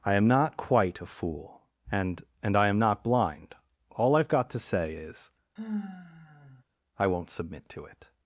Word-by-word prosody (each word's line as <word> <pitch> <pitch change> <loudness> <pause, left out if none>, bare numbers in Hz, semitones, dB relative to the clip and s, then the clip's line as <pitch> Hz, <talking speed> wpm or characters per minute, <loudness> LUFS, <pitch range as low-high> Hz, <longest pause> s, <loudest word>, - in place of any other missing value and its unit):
I 100 - +2
am 100 +2 +5
not 135 +4 +4
quite 105 -9 +2
a - - -10
fool, 80 -4 -9 0.3
and 95 -3 -2 0.2
and 100 -1 0
I 105 0 +6
am 100 +1 +2
not 105 -2 +2
blind. 115 -11 0 0.4
All 125 +6 +3
I - - +6
have 160 - 0
got 125 - +2
to 120 - -5
say 85 -7 -2
is, 80 0 -14 1.7
I 100 - +2
won't 90 -3 -2
submit - - -10
to - - -13
it. - - -22
100 Hz, 175 wpm, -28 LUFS, 90-120 Hz, 1.7 s, I